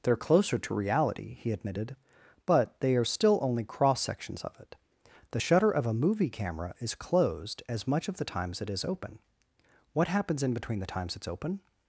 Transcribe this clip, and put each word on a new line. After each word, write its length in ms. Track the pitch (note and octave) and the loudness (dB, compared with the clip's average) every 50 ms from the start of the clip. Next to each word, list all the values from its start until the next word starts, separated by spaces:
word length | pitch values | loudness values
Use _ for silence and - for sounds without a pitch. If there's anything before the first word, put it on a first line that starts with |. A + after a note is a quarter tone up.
| - | 2
"They're 140 | B2+ A#2+ | 2 0
closer 420 | - - - D3+ F#3 G3+ - - | 0 4 4 4 4 6 2 -2
to 160 | - - - G#2 | -2 -2 -2 -4
reality," 600 | G#2 G2+ G2 A2+ D3 D#3 G#2+ - - G2+ G#2 A#2+ | -2 0 2 2 2 2 2 0 -4 -10 -12 -12
he 180 | - - A#2 | -6 -4 -4
admitted. 440 | G#2+ G2 - G2+ F#2+ G#2 A2 A#2 C3+ _ _ _ _ _ - - _ _ _ | -4 -4 -4 -6 -6 -6 -6 -8 -10 _ _ _ _ _ -20 -20 _ _ _
"But 340 | - F3 C#3 A2+ - _ _ | 4 4 4 4 2 _ _
they 160 | - C3 B2+ | 0 2 4
are 80 | B2 A#2 | 4 2
still 340 | - - - - G#3+ G#3 - | 0 0 2 4 4 4 4
only 220 | - B2+ A#2+ A#2 G#2+ | 2 0 0 -2 -4
cross 360 | - - - C#3+ C3+ C3 - | -6 0 2 4 4 4 2
sections 440 | - - G#2 - - - F#2 - - | -2 -6 -6 -8 -8 -12 -10 -8 -8
of 140 | - _ - | -10 _ -12
it. 160 | - _ - _ _ _ _ _ _ - - - _ _ | -20 _ -20 _ _ _ _ _ _ -20 -20 -20 _ _
The 80 | - | -4
shutter 340 | A#2 - - E3 F#3 G#3 G#3+ | -4 2 4 4 6 6 4
of 160 | - D3+ A#2+ | 2 2 0
a 60 | A#2 A2 | 0 0
movie 360 | A2+ C3+ F#3 A3 G#3+ G3 B2 | 2 2 2 2 2 0 -2
camera 460 | - - G#2+ F2 D#2+ D#2+ E2+ F2+ - _ | -2 -4 -4 -4 -2 -4 -6 -6 -6 _
is 160 | B2 A2 - | -8 -8 -8
closed 680 | _ - - E3+ F#3 D#3+ G#2 D#2+ D2+ E2 A2 - - - - | _ -4 2 4 4 4 4 0 -4 -8 -10 -12 -12 -8 -6
as 180 | A#2+ G#2+ - | -6 -4 0
much 220 | C3+ C#3 E3 - - | 0 0 0 0 -4
of 80 | F#3 | -6
the 80 | - D3 | -6 -8
time 260 | - - F#2+ F2+ F2+ | -4 -4 -4 -4 -4
as 100 | F2+ - | -4 -6
it 80 | G#2+ G2+ | -6 -4
is 160 | G2 F2+ - | -4 -4 -4
open. 340 | - F#3+ - - - - - _ _ _ _ _ _ _ _ _ _ _ _ _ _ | -4 -4 -6 -8 -12 -12 -16 _ _ _ _ _ _ _ _ _ _ _ _ _ _
What 160 | _ D3 E3+ E3 | _ 0 0 2
happens 340 | F3+ G3+ G3 - E3 C3+ | 2 -2 0 0 -2 0
in 100 | C#3 B2+ | 0 0
between 280 | B2 G#2+ - - A2+ G2+ | 0 -2 -4 -4 -4 -4
the 60 | F#2 | -4
times 280 | - - F#2 F2+ F2 - | -4 -4 -4 -4 -4 -8
it's 140 | - - - | -8 -8 -8
open? 320 | F2 - - D#3+ G3 G3 _ _ _ _ _ | -8 -6 -4 -6 -6 -6 _ _ _ _ _